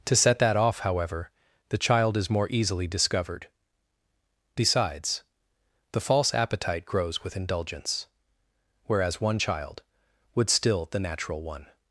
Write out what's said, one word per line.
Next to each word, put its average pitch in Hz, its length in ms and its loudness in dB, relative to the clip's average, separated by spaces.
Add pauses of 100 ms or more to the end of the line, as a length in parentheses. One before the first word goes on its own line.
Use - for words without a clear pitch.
"To 131 100 2
set 123 260 6
that 110 180 4
off, 113 220 2
however, 87 520 -2 (380)
the - 80 -2
child 113 400 4
is 101 120 -2
more 104 200 2
easily 95 380 0
discovered. 90 600 -2 (1080)
Besides, 95 680 0 (680)
the 113 100 0
false 143 320 2
appetite 104 520 -2
grows 87 380 -2
with 92 120 -8
indulgence; 87 720 -6 (760)
whereas 92 360 0
one 110 180 0
child 78 460 -4 (520)
would 117 140 2
still 95 380 2
the 101 120 -4
natural 82 420 -4
one." 76 260 -10 (240)